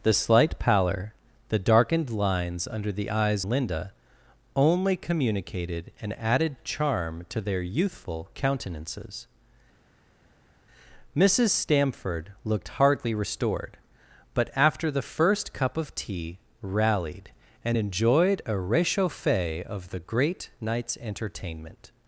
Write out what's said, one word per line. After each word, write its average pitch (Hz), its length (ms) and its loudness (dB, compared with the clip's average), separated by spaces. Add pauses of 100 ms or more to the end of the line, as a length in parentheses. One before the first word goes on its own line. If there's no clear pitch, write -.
The 110 100 4
slight 120 440 4
pallor, 95 560 0 (360)
the 107 100 0
darkened 120 500 4
lines 92 580 -2
under 107 240 -4
the 101 200 -4
eyes 107 340 0
Linda, 98 460 -2 (680)
only 180 400 4
communicated 98 960 -2 (100)
an 104 120 -6
added 131 520 -2
charm 87 640 -2
to 110 120 -4
their 95 180 -2
youthful 90 760 -4
countenances. 95 920 -6 (1900)
Missus 196 380 4
Stamford 98 800 0 (140)
looked 107 240 -2
hardly 139 440 2
restored, 107 600 -2 (580)
but 120 220 0
after 151 340 2
the 139 120 -2
first - 500 0
cup - 240 -2
of 160 200 -6
tea 87 440 -6 (220)
rallied, 98 680 0 (340)
and 117 120 2
enjoyed 117 680 2
a 113 60 -2
réchauffé 101 1120 0
of 92 260 -8
the 90 100 -6
great 139 500 -2 (100)
night's 117 380 -4
entertainment. 95 920 -8 (180)